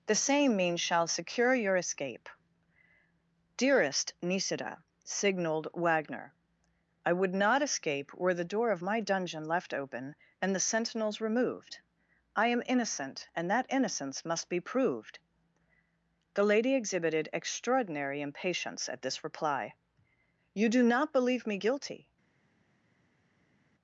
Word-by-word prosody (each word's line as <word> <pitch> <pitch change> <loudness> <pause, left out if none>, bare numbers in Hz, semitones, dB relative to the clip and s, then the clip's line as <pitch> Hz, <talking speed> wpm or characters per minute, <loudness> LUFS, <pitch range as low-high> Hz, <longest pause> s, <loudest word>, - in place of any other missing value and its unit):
The 215 - +4
same 275 +2 +5
means 175 -3 +1
shall 170 -2 +3
secure 235 +10 +2
your 205 -7 +2
escape." 180 -2 -3 1.3
"Dearest 245 - +3
Nisida," 180 +1 -3 0.2
signaled 170 -6 0
Wagner, 165 -3 -1 0.7
"I 170 - +4
would 190 +1 0
not 210 +8 +4
escape 150 - -1
were 185 +1 +2
the 175 -1 -5
door 225 +3 +1
of 180 -4 -2
my 205 +5 -1
dungeon 185 -6 -2
left 170 +3 -2
open 135 +1 -7 0.3
and 185 +1 +1
the 180 - +2
sentinels 225 -2 -1
removed. 225 +3 -2 0.5
I 210 +3 +4
am 240 0 +1
innocent 225 - -2
and 170 +3 -3
that 250 +4 +2
innocence 165 - -1
must 165 0 -3
be 175 0 -2
proved!" 175 - -2 1.1
The 200 - +3
lady 225 +6 +4
exhibited 175 - 0
extraordinary 155 - -2
impatience 165 +5 -4
at - - -9
this - - -5
reply. - - -3 0.8
"You 220 +4 +3
do 250 +2 +5
not 245 +6 +4
believe 250 -3 +2
me 210 -3 -2
guilty?" 220 +9 -3
195 Hz, 125 wpm, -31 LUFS, 170-235 Hz, 1.3 s, same